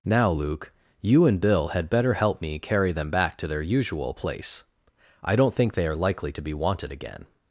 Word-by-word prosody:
Now, 115 -1 +4
Luke, 75 -1 -5 0.3
you 140 - +6
and 100 - +4
Bill 105 +1 +2
had 85 -4 -3
better 120 +2 +3
help 105 -4 0
me 75 -2 -6
carry 95 +1 +1
them 75 -3 -5
back 90 +3 +1
to 85 - -5
their 75 -1 -4
usual 115 - -2
place. - - -5 0.6
I - - +1
don't 135 -2 +4
think 120 -4 +1
they 85 -3 0
are 80 - -2
likely 90 -3 -2
to - - -9
be 75 +1 -6
wanted 85 +4 -3
again." - - -13
90 Hz, 210 wpm, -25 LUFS, 75-110 Hz, 0.6 s, you